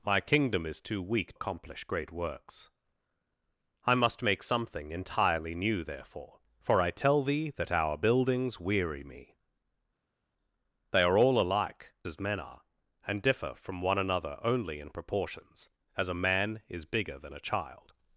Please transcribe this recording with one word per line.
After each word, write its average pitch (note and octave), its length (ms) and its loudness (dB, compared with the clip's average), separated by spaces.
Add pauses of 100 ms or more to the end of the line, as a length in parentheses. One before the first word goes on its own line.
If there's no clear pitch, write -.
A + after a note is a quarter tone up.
My G2 160 4
kingdom A2+ 460 2
is D#2+ 160 -6
too G#2+ 180 -4
weak F#2+ 360 -2
accomplish - 500 -8
great E2 300 -4
works. - 580 -8 (1120)
I B2 120 4
must A#2+ 260 2
make G#2 220 2
something E2+ 480 -4
entirely E2+ 640 0
new, F#2+ 260 0
therefore, C#2 560 -12 (220)
for G#2+ 200 4
I F2 120 2
tell C#3+ 320 2
thee D3 340 -2
that F2+ 140 -4
our D#2+ 260 2
buildings B2+ 640 2
weary E2+ 420 0
me. C#2 340 -16 (1500)
They F#2 100 6
are F2+ 160 6
all B2 220 6
alike, F#2 540 0 (120)
as E2 140 -8
men G2+ 180 -2
are, B1+ 240 -12 (440)
and G2+ 160 -2
differ F#2 340 0
from F#2 240 -10
one F#2 180 2
another F#2 460 -2
only G#2+ 360 -2
in D2 100 -14
proportions, - 800 -6 (260)
as F#2 140 -2
a F2+ 140 -2
man G2+ 440 0
is E2+ 160 -10
bigger D#2 340 -6
than C#2+ 140 -14
a D2 80 -12
child." - 540 -6 (240)